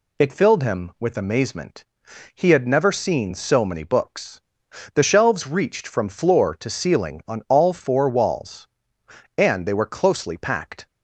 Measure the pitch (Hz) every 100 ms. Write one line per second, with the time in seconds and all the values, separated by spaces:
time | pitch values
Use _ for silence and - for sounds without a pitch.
0 | _ _ 139 - 202 214 127 92 87 _
1 | 117 113 98 120 131 82 - - _ _
2 | _ - - _ 180 147 123 143 196 -
3 | - 156 98 90 - 131 101 80 78 127
4 | - - - - _ _ _ - - -
5 | 139 202 233 190 131 175 139 - - -
6 | 104 - 165 170 92 - 117 - 180 160
7 | 82 67 - 113 - 139 175 175 - 127
8 | 139 120 101 69 - - _ _ _ _
9 | _ - _ - 185 98 87 101 110 -
10 | 190 165 - 85 - 87 - - - _